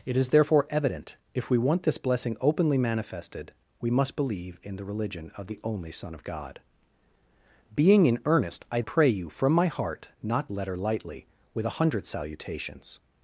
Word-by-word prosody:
It 125 0 -2
is 130 -1 +4
therefore 150 0 +5
evident 150 -3 -2 0.2
if 125 0 -4
we 125 - +5
want 150 +9 +2
this 155 - +4
blessing 125 -2 +1
openly 150 +1 +3
manifested, 115 -4 -3 0.3
we 120 - -1
must 135 +2 +1
believe 90 - -4
in 100 -1 -9
the 100 - -9
religion 100 -5 -6
of 100 -2 -10
the 110 - -9
only 100 -8 -5
Son 80 0 -4
of 75 - -17
God. - - -9 1.1
Being 185 - +7
in 120 0 +3
earnest, 155 -2 +2
I 120 0 0
pray 150 +5 +4
you 95 -8 -1
from 135 - +1
my 175 +2 +5
heart 160 - -5
not 120 +6 -2
letter 95 -2 -5
lightly. 110 +3 -4 0.3
With 110 - -3
a 115 - -4
hundred 155 -11 +1
salutations." 75 +1 -4
120 Hz, 175 wpm, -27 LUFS, 100-145 Hz, 1.1 s, Being